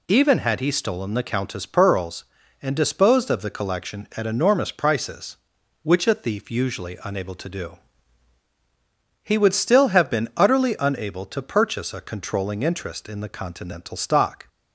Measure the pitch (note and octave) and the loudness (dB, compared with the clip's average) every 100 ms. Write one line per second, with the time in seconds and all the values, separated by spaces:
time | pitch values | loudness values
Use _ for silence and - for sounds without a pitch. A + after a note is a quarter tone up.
0 | - A3 C#4+ F#3 A#2 G#2 C#3 C3+ - F2+ | 2 2 4 2 2 0 -2 -2 -4 -4
1 | F#2+ A2+ - G2+ G2 G2+ - - F#3+ G#2 | -2 -4 -2 -4 -4 -8 -2 4 4 4
2 | E2+ - - _ _ _ C3+ C#3 D3+ - | -2 -10 -18 _ _ _ -4 0 -2 4
3 | G3+ C4 - A2+ G2+ - G2 F2+ - G#2 | 4 4 2 -2 -2 -6 -4 -4 -6 -12
4 | G#2 - A2+ A2+ F3 G3 A2 - D3 D3+ | -10 -8 -4 0 2 2 -2 -2 0 0
5 | - - - - _ _ _ _ D3+ F3 | -4 -10 -16 -18 _ _ _ _ 0 2
6 | - G#3+ - G2+ - A#2 C3 - F2 F2+ | 2 0 -2 -4 -4 -2 -2 -4 -10 -10
7 | G#2 G2 F2+ F#2 G2 F#2+ E2+ E2 _ _ | -8 -6 -6 -8 -8 -8 -8 -10 _ _
8 | _ _ _ _ _ _ _ _ _ _ | _ _ _ _ _ _ _ _ _ _
9 | _ _ - G#3+ G3+ - - B3 C4 F3+ | _ _ -2 2 4 2 4 4 6 4
10 | D3 A2 A#2 - G3+ C4+ B3+ - C#3+ C#3 | 4 0 -2 2 4 4 0 0 0 0
11 | G#2 F#2+ G2 - - - A2+ - - F#2+ | -4 -6 -8 -8 -2 0 0 -2 -8 -10
12 | - G#2+ - G2+ G2 G#2 D3 E3+ F2 D2+ | -8 -10 -4 -2 -2 -2 -2 -2 -8 -12
13 | - G#2 G#2 - F#2 F2 F2+ F2 - - | -10 -8 -8 -8 -10 -8 -10 -10 -12 -10
14 | - D3+ F#2 - - _ _ | 0 2 0 -4 -20 _ _